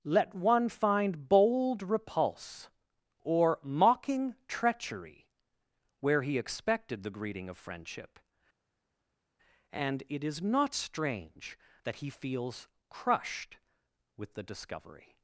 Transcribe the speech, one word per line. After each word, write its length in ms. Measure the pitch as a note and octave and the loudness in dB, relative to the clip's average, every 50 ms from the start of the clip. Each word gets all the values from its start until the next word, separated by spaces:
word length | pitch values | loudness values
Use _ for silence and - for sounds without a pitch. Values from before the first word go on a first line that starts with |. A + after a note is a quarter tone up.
| _ | _
Let 300 | D3 D#3 G3+ F#3 - - | 4 2 2 2 2 -4
one 360 | F#3 E3+ G#3+ A#3 A#3+ A#3+ A#3 | 0 2 4 4 4 2 0
find 600 | - - - G#3 G3+ G#3 G3+ G3 F3 D3+ C#3 C3 | -2 0 2 2 2 2 2 0 -2 -4 2 6
bold 540 | G3+ G3 G3+ A3+ A#3+ B3+ B3+ B3+ B3+ G3+ G3+ | 8 8 8 8 4 2 0 0 -2 -2 -2
repulse 840 | F3+ G#3+ - - - - D#3 D3 G#2 E2 - - - - - - - _ _ _ _ _ _ _ _ _ _ | -2 -2 -2 -2 -4 0 0 0 0 0 -6 -16 -16 -16 -18 -18 -20 _ _ _ _ _ _ _ _ _ _
or 400 | _ D3+ E3 E3 E3+ E3 D#3+ - | _ 0 2 4 4 4 4 0
mocking 720 | - C#3 C#3 D3+ F#3 A3 B3 - - - C#4 C4 C4+ C4 A3 _ _ | -4 -6 2 6 6 6 6 4 0 -2 -2 0 -2 -4 -6 _ _
treachery 840 | - - - - A#3+ A#3 - - - A2+ F#2+ F2 D#2+ C#2+ - _ _ _ _ _ _ _ _ _ _ _ _ _ _ _ _ | -10 -6 2 2 2 2 0 -8 -8 -8 -8 -10 -12 -18 -20 _ _ _ _ _ _ _ _ _ _ _ _ _ _ _ _
where 240 | C3 C#3+ D3 D3 B2+ | 2 2 2 2 2
he 140 | C#3+ C#3+ | 2 0
expected 680 | B2 A2 - - - - - A3+ A3 - - B2+ G2+ F#2+ | -2 -2 -4 -10 -4 0 0 0 0 -2 -8 -8 -6 -6
the 80 | G#2+ | -8
greeting 360 | G2 G2+ G#2+ G#2 G2 F#2+ F#2 | -6 -6 -6 -6 -6 -6 -8
of 100 | F#2 F2+ | -8 -12
friendship, 600 | - - G2 F2+ E2+ E2 - - - G2+ _ _ - _ _ _ _ _ _ _ _ _ _ _ _ _ _ _ _ _ _ _ _ _ _ _ _ _ _ _ _ _ _ | -12 -12 -12 -12 -12 -12 -12 -12 -14 -14 _ _ -20 _ _ _ _ _ _ _ _ _ _ _ _ _ _ _ _ _ _ _ _ _ _ _ _ _ _ _ _ _ _
and 300 | - - C#3+ C#3 C3+ C3 C3+ _ | -6 -2 -2 0 -2 -2 -4 _
it 140 | D3 C#3+ C#3+ | -6 -4 -4
is 180 | D3+ D3 D#3 | -4 -4 -2
not 340 | F3+ G3+ A#3 C#4 C#4+ - - | -2 0 2 2 2 0 -2
strange 840 | - - - - D#3+ D#3 C#3+ A#2+ G2 E2+ D2+ _ - - - - _ _ _ _ _ | -6 -8 -6 -4 -2 -2 -2 -2 -4 -8 -12 _ -18 -18 -18 -18 _ _ _ _ _
that 140 | _ A#2+ A2 | _ -8 -6
he 140 | - C#3+ C#3+ | -6 -10 -10
feels 580 | - - - C3 C3 B2 A#2+ B2+ A#2 - - _ _ _ _ _ | -10 -8 -6 -4 -4 -4 -4 -6 -8 -12 -18 _ _ _ _ _
crushed 720 | - - - B3 A#3+ - - - - - - _ - _ _ _ _ _ _ _ _ _ _ _ _ | -18 -6 0 0 0 0 0 -8 -10 -10 -12 _ -20 _ _ _ _ _ _ _ _ _ _ _ _
with 180 | - G#2 - _ | -12 -12 -10 _
the 80 | - | -12
discovery. 680 | G2 F#2 G2+ - - - - D#2 _ - D2+ D2+ - _ _ _ | -10 -10 -10 -12 -8 -10 -10 -10 _ -16 -20 -20 -20 _ _ _